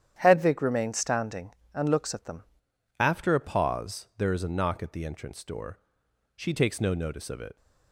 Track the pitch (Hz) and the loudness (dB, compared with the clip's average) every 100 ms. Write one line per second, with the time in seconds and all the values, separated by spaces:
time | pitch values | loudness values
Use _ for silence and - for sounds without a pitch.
0 | _ - 180 175 165 143 135 120 113 110 | _ 4 8 8 6 2 0 0 -2 -4
1 | - 117 110 101 87 - _ - 147 151 | 0 0 -2 -8 -12 -18 _ -4 0 0
2 | - - - 82 - _ _ _ _ _ | 0 -10 -10 -14 -16 _ _ _ _ _
3 | 123 170 - 156 - 101 73 62 58 - | 0 2 0 0 0 0 0 -2 -6 -12
4 | - - 98 92 90 92 90 90 85 82 | -16 -2 0 0 -2 0 -2 -2 -8 -8
5 | 80 76 69 - - 64 52 - _ _ | -8 -8 -12 -14 -12 -10 -10 -14 _ _
6 | _ _ _ - - 156 120 - 101 87 | _ _ _ -8 -6 0 0 2 0 0
7 | 80 73 - 62 57 - _ _ _ | -4 -6 -10 -10 -10 -14 _ _ _